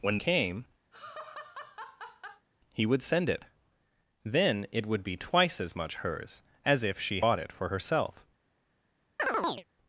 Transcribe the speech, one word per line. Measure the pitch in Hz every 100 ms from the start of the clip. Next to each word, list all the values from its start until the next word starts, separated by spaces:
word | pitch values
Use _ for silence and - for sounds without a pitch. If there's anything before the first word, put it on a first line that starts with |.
When | 101 202
came, | 175 175 98 95 - _ _ - - 622 622 605 605 - 571 - 453 - 466 - 415 415 _ _ _
he | - 110
would | 131
send | - 165 165
it. | 87 - _ _ _ _ _ _ _ 110
Then | 139 190 104 101
it | 113 107
would | 107
be | 98 -
twice | - 175 180 -
as | 87 87
much | 80 -
hers | 90 78 - - _ _ 135
as | 143
if | 107 -
she | - 98
bought | 113 98
it | -
for | - 90
herself. | 95 - 160 - - - _ _ _ _ _ _ _ _ - 508 220 - 127 - _